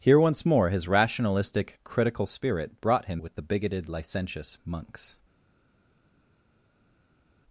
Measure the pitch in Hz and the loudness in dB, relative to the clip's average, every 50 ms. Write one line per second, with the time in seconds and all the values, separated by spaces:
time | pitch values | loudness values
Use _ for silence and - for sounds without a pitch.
0 | - 127 139 151 160 165 147 - - 165 156 127 92 87 95 92 82 90 95 101 | 6 6 6 6 6 4 2 2 2 4 4 4 4 4 0 -2 0 2 4 4
1 | 110 113 - - 120 104 95 98 98 - - 104 95 - - _ _ - - 127 | 4 4 0 -2 -2 0 0 0 -2 -2 -4 -4 -4 -4 -10 _ _ -6 -2 0
2 | 117 117 - - 104 - - - - 131 104 82 78 - - _ - 107 120 110 | 0 0 0 -2 -4 -4 -4 -4 -4 -2 -2 -2 -4 -6 -10 _ 0 0 0 0
3 | - - 87 82 82 82 _ - 76 - 104 101 104 98 95 92 82 76 82 82 | 0 -4 -6 -4 -6 -6 _ -12 -6 -4 -4 -2 -2 -2 -4 -4 -6 -6 -8 -8
4 | 82 - - 98 90 87 - 78 76 - - _ _ 85 87 82 - - - - | -8 -6 -6 -6 -6 -6 -8 -12 -12 -14 -16 _ _ -8 -8 -8 -10 -12 -16 -16
5 | - - - _ _ _ _ _ _ _ _ _ _ _ _ _ _ _ _ _ | -14 -16 -16 _ _ _ _ _ _ _ _ _ _ _ _ _ _ _ _ _
6 | _ _ _ _ _ _ _ _ _ _ _ _ _ _ _ _ _ _ _ _ | _ _ _ _ _ _ _ _ _ _ _ _ _ _ _ _ _ _ _ _
7 | _ _ _ _ _ _ _ _ _ _ | _ _ _ _ _ _ _ _ _ _